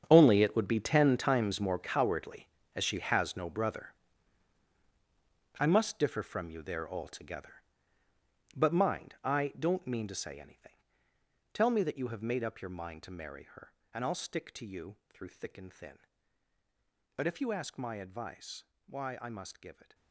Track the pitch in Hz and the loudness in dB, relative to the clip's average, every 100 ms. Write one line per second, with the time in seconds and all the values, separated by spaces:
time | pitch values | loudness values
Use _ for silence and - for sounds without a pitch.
0 | - 165 139 101 104 - 104 113 - 151 | 12 12 12 10 6 2 0 -2 4 6
1 | 147 123 - 131 104 95 101 90 - 147 | 6 4 2 2 2 0 -2 -2 -2 0
2 | 117 82 - - - _ _ - - 95 | 2 0 -4 -16 -20 _ _ -6 -4 -4
3 | - 110 87 - 85 98 110 - - _ | 0 0 0 -6 -8 -4 -4 -6 -16 _
4 | _ _ _ _ _ _ _ _ _ _ | _ _ _ _ _ _ _ _ _ _
5 | _ _ _ _ _ - 147 196 - - | _ _ _ _ _ -2 4 4 2 0
6 | 147 110 - 101 85 80 76 85 82 90 | 0 0 -6 -8 -8 -10 -6 -6 -4 -8
7 | 73 - 80 80 - - _ _ _ _ | -8 -14 -12 -12 -12 -20 _ _ _ _
8 | _ _ _ _ _ - 156 170 185 92 | _ _ _ _ _ 0 2 4 2 0
9 | - - 131 143 143 - 160 180 - 120 | -10 -8 -2 -2 -2 -2 -2 -2 -4 -6
10 | 104 95 - 71 71 - - _ _ _ | -6 -8 -10 -12 -16 -20 -20 _ _ _
11 | _ _ _ _ _ - 233 226 156 131 | _ _ _ _ _ 0 2 4 0 -2
12 | 123 113 113 123 113 - 95 90 85 80 | -6 -4 -2 -2 -2 -6 -10 -8 -10 -12
13 | - 90 76 69 76 - - _ _ 117 | -12 -12 -12 -14 -18 -20 -20 _ _ -6
14 | 127 180 - 165 - - 110 92 85 104 | -4 -6 -6 -8 -10 -16 -10 -10 -10 -16
15 | _ - 92 - 90 - 92 - 82 - | _ -16 -16 -12 -14 -12 -18 -16 -18 -20
16 | _ _ _ _ _ _ _ _ _ _ | _ _ _ _ _ _ _ _ _ _
17 | _ - 143 - 254 202 147 - 123 107 | _ -6 -6 -4 -6 -4 -6 -8 -8 -8
18 | 95 98 104 - - - _ _ - 139 | -10 -10 -12 -12 -16 -16 _ _ -14 -10
19 | 135 127 120 107 92 - 87 - - _ | -8 -8 -10 -10 -12 -16 -20 -20 -20 _
20 | _ | _